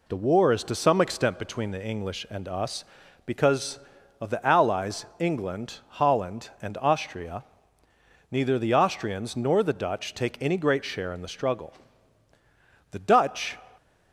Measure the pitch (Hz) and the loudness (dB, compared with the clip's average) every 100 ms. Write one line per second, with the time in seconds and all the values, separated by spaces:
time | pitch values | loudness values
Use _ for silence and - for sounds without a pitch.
0 | _ 95 113 180 170 113 - 113 160 185 | _ -4 2 4 6 2 -2 2 4 4
1 | 175 - 123 92 - - 107 95 110 110 | 2 2 0 0 -8 -6 -6 -6 -6 -4
2 | 95 92 - 101 92 92 107 - - - | -4 -8 -10 -10 -6 -4 -4 -6 -14 -20
3 | - _ - 120 143 135 - - - - | -20 _ -8 2 4 4 -4 -10 -18 -20
4 | _ _ 107 117 131 170 131 95 98 104 | _ _ -6 0 4 6 6 2 -2 -6
5 | - - 170 143 92 95 120 - _ - | -12 -4 -2 -2 -4 -6 -10 -14 _ 2
6 | 147 127 90 110 - - 101 104 139 156 | 4 4 0 -8 -14 -10 -10 -2 0 0
7 | - 92 85 92 - _ _ _ _ _ | -2 -10 -8 -10 -12 _ _ _ _ _
8 | _ _ _ 131 127 127 113 127 185 - | _ _ _ -2 0 0 4 4 4 0
9 | 113 98 117 123 123 180 185 101 92 101 | -6 -4 -6 -4 2 2 2 -2 -4 -4
10 | - - 120 - 139 185 147 139 - - | -8 -4 -4 -2 -2 0 2 0 -2 -6
11 | 92 90 90 - 131 117 78 - _ _ | -6 -6 -10 -4 -2 -2 -8 -18 _ _
12 | _ _ _ _ _ _ _ _ _ 95 | _ _ _ _ _ _ _ _ _ -10
13 | 95 233 139 - - - - - _ _ | 6 6 6 -2 -8 -8 -18 -20 _ _
14 | _ | _